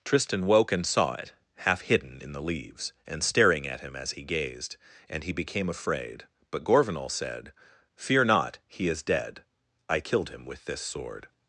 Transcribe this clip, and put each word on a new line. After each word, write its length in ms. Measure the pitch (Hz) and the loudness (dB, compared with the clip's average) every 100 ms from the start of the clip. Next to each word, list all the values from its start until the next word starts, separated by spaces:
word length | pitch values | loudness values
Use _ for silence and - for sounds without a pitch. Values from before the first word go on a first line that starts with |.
Tristan 420 | - 139 - 101 | 4 2 2 -2
woke 260 | 92 107 113 | 6 6 6
and 140 | 90 | 0
saw 280 | 85 - 78 | 0 2 2
it, 200 | 60 - _ _ - | -2 -10 _ _ -4
half 260 | 95 90 | 0 0
hidden 380 | - - 67 64 | 2 2 2 -14
in 100 | 71 | -10
the 100 | 71 | -6
leaves, 500 | 80 82 - - - _ - | -4 -4 -8 -12 -12 _ -12
and 160 | 78 | -4
staring 460 | - - 104 78 69 | 0 4 4 4 -4
at 120 | 65 | -10
him 140 | 73 | -10
as 180 | 65 67 | -10 -8
he 120 | - | -10
gazed, 520 | 65 80 67 62 - - - - _ | -6 -4 -4 -8 -12 -14 -20 -20 _
and 160 | 80 | -8
he 80 | 85 | -6
became 360 | 85 85 101 92 | -6 -4 -4 -4
afraid. 560 | 82 - 73 58 57 - _ _ | -4 -4 -4 -6 -12 -18 _ _
But 140 | 76 | -6
Gorvenal 460 | 76 127 117 76 67 | 6 6 6 -2 -6
said: 420 | - 65 60 60 _ _ _ _ _ | -6 -6 -8 -12 _ _ _ _ _
"Fear 280 | - 135 | 2 4
not, 340 | 120 101 64 - _ | 6 6 4 -6 _
he 220 | - 90 | -2 -2
is 140 | 80 | 0
dead. 420 | - 78 57 - _ _ _ _ - | 0 0 0 -12 _ _ _ _ -2
I 120 | 80 | -2
killed 300 | - 117 78 | 2 0 0
him 160 | 65 64 | -10 -12
with 180 | 64 | -10
this 160 | - 69 | -8 -8
sword." 480 | - - 60 50 - _ | -8 -8 -8 -12 -16 _